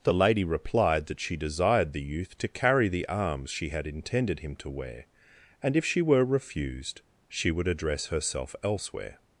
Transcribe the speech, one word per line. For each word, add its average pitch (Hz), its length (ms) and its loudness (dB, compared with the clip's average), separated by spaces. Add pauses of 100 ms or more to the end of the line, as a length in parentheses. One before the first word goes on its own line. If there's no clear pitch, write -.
The - 120 4
lady 101 280 6
replied 80 640 2
that 73 120 -8
she - 160 -4
desired 80 580 2
the 73 80 -4
youth 73 380 -6
to - 80 -2
carry 127 420 2
the 87 180 -2
arms 80 440 -2
she 80 180 -4
had 76 160 -4
intended 80 540 -2
him 73 180 -8
to - 120 -10
wear, 65 360 -10 (560)
and 151 140 0
if 160 100 2
she - 160 0
were 139 240 6
refused, 69 760 -4 (260)
she - 240 0
would 85 160 0
address 78 400 -2
herself 71 560 -4
elsewhere. 92 580 -6 (180)